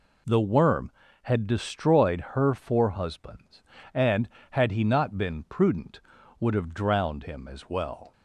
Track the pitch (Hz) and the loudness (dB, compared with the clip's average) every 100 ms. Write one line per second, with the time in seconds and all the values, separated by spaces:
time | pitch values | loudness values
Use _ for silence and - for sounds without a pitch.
0 | _ _ - 113 104 120 160 78 64 _ | _ _ 0 2 4 4 4 2 -4 _
1 | _ _ - 120 104 120 - - 151 160 | _ _ -2 -2 0 -4 -4 -4 4 4
2 | 101 87 - 131 139 127 - 117 113 92 | 4 0 -4 0 0 0 -2 0 0 -2
3 | 87 - - - _ _ _ - - 143 | -8 -8 -18 -20 _ _ _ -20 -10 0
4 | 127 101 120 - _ - 120 104 107 131 | 2 2 -2 -8 _ 0 0 2 0 0
5 | 147 98 95 78 - - 190 90 - - | 0 -4 -4 -4 -10 0 2 2 -8 -20
6 | _ - - _ 117 104 82 80 101 101 | _ -20 -20 _ -2 -2 -4 -4 0 2
7 | 87 73 73 71 65 69 - 90 73 60 | 0 -4 -10 -12 -14 -16 -6 -4 -4 -8
8 | - _ | -16 _